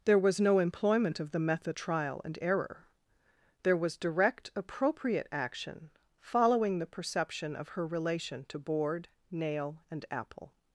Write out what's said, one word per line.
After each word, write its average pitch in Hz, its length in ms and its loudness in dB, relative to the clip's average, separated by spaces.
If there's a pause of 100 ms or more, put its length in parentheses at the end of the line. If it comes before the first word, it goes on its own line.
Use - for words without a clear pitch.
"There 208 140 6
was 190 220 2
no 196 160 6
employment 196 600 2
of 151 100 -4
the 160 160 0
method 160 320 -2
trial 151 500 -4
and 156 140 -8
error; - 460 -2 (800)
there 185 160 4
was 165 180 0
direct 180 580 2
appropriate 262 800 -2
action - 580 -8 (280)
following 226 640 4
the 160 120 -6
perception 160 640 -4
of 147 120 -8
her 170 180 -4
relation 165 640 -4
to - 100 -10
board, 156 500 -2 (220)
nail, 151 500 -4 (100)
and 156 200 -8
apple." - 420 -8 (220)